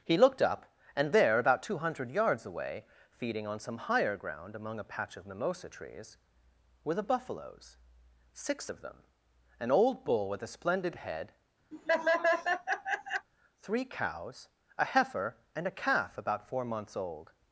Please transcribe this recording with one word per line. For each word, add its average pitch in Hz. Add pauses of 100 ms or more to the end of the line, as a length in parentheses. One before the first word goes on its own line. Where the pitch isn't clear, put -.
He 165
looked 226
up, - (220)
and 156
there, 139
about 123
two 202
hundred 143
yards 170
away, 82 (260)
feeding 110
on 107
some 117
higher 175
ground 87
among 107
a 98
patch -
of 92
mimosa 101
trees, 71 (640)
were 151
the 202
buffaloes, 92 (540)
six -
of 82
them, - (580)
an 117
old 226
bull 104
with 101
a 110
splendid 175
head, 82 (2250)
three 233
cows, 92 (280)
a -
heifer 113 (180)
and 170
a 180
calf 180
about 104
four 131
months 110
old. 85 (200)